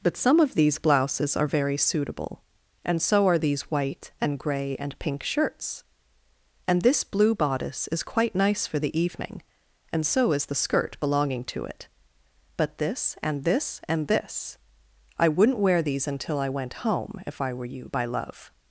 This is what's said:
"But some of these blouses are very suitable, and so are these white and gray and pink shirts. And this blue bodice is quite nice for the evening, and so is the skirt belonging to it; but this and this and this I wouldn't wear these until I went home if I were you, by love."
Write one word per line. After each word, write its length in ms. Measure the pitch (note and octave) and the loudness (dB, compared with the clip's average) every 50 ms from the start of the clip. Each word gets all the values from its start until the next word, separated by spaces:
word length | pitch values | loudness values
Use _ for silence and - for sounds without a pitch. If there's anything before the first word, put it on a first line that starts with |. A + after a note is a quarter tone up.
| - | 0
"But 140 | F3+ - | 0 0
some 220 | - - B3 D4 E4 | 2 4 4 6 6
of 160 | D#4 B3 - | 4 4 4
these 240 | E3 D3+ D3+ C#3+ - | 2 2 2 2 2
blouses 580 | - D#3 D3 C3+ C3 C#3+ - - D3 C#3 - | 2 2 4 4 2 0 -2 -2 -2 -2 0
are 100 | - D3 | 0 0
very 300 | C#3 - D3 C#3 C#3+ C#3 | 0 0 0 0 0 0
suitable, 640 | C#3+ - - - D3+ D3 - - - D2+ - - - _ _ _ _ _ _ _ _ _ | 2 2 2 2 0 -2 -4 -4 -6 -8 -8 -8 -12 _ _ _ _ _ _ _ _ _
and 180 | - E3+ E3 | 0 0 2
so 260 | - - G#3+ G3+ G3+ | 2 4 4 4 4
are 100 | F#3+ F3 | 4 4
these 320 | D#3+ D#3+ D3 C#3+ C#3 - - | 4 2 0 0 -2 -4 -4
white 420 | D#3 C#3+ C#3 C#3 C#3 _ - - _ _ | -2 -2 -2 -2 -6 _ -14 -20 _ _
and 200 | D#3 D3 C#3+ C3+ | -2 -2 -2 -2
gray 360 | - D3+ C#3+ C#3 C#3 C#3 C#3 | -2 -4 -2 -2 -4 -4 -6
and 200 | - C#3+ C#3+ - | -6 -6 -8 -8
pink 240 | _ - C#3 C#3 C#3+ | _ -4 -4 -4 -4
shirts. 640 | - - - C#4+ D#4 - - - - - - - _ _ _ _ _ _ _ _ _ _ _ _ _ _ _ _ _ | -6 -4 0 0 0 0 -2 -6 -8 -8 -8 -10 _ _ _ _ _ _ _ _ _ _ _ _ _ _ _ _ _
And 140 | - F3 F3+ | 0 2 4
this 220 | F3 A#3+ D4 - - | 4 4 4 4 -2
blue 320 | _ - G3 G#3 A3 A3+ | _ 0 2 2 2 4
bodice 520 | - D#3+ C#3+ C3+ C3 C#3+ - - - - - | 2 0 0 0 -2 -4 -6 -6 -6 -4 -4
is 100 | - E3 | -4 -4
quite 340 | - - - A3+ A#3 A3+ - | -4 -2 0 0 0 0 2
nice 300 | F#3 G3 G3+ G#3 - - | 2 2 2 2 0 -4
for 140 | - - C#3+ | -4 -2 -2
the 180 | D3 C#3+ - | -2 0 0
evening, 460 | D#3+ E3+ F3 - - - - - - _ _ _ _ _ _ _ _ _ _ - | 0 -2 -2 -2 -6 -10 -8 -10 -14 _ _ _ _ _ _ _ _ _ _ -2
and 120 | D#3 D#3 | -2 0
so 260 | - - C4 B3+ G3+ | 2 2 2 2 2
is 160 | D3+ C#3+ - | 2 0 0
the 80 | - C#3+ | -2 -2
skirt 420 | - - - - E3+ - - - - | -2 0 2 2 0 0 0 -4 -4
belonging 440 | - C#3+ C#3+ C#3+ D3 C#3 C3 A#2+ B2 | -2 0 2 2 2 0 -2 -4 -6
to 200 | - - - - | -6 -6 -6 -6
it; 220 | - - _ - _ _ _ _ _ _ _ _ _ _ _ _ _ _ | -6 -10 _ -16 _ _ _ _ _ _ _ _ _ _ _ _ _ _
but 200 | - D#3+ D3+ - | -2 -2 -2 -2
this 380 | - D3+ D#3+ B3 - - - - - | -4 -4 -2 -2 -2 -2 -2 -2 -4
and 220 | - D#3 D3 C#3+ C3+ | -4 -4 -4 0 0
this 360 | E3+ F#3+ D4 - - - - - | 0 0 2 0 -4 -6 -8 -4
and 200 | - E3 D#3+ D3+ | -2 -2 -2 2
this 500 | - G#3 - - - - - - - - _ _ _ _ _ _ _ _ _ _ _ _ - | 2 0 0 0 -4 -6 -6 -6 -6 -8 _ _ _ _ _ _ _ _ _ _ _ _ 2
I 100 | E3+ E3 | 2 4
wouldn't 300 | D3+ E3+ G#3 B3+ C4+ - | 6 6 4 4 6 4
wear 240 | G3+ F#3+ F3+ E3+ D#3 | 4 4 4 4 2
these 240 | D#3 C#3 C#3 - | 0 0 0 -2
until 320 | C#3+ C#3 C3+ - - D#3 C#3+ | -2 -4 -4 -4 -4 -2 -2
I 100 | C#3 C3+ | -2 -2
went 320 | C3 C#3 C3 B2 - - | -2 -4 -4 -6 -8 -4
home 400 | - A#3 F#3+ B2 A2 - - - - | -2 0 0 0 -2 -6 -10 -8 -8
if 120 | - - - | -10 -6 -4
I 140 | C#3 C3 B2 | -4 -4 -4
were 120 | B2+ B2 | -6 -8
you, 220 | B2 C3+ C3 B2+ C3+ | -8 -8 -10 -10 -6
by 160 | - C3 A#2+ | -4 -4 -2
love." 460 | A#2+ A#2+ A#2+ - - - - - - _ _ _ _ | -2 -2 -4 -4 -6 -12 -16 -18 -20 _ _ _ _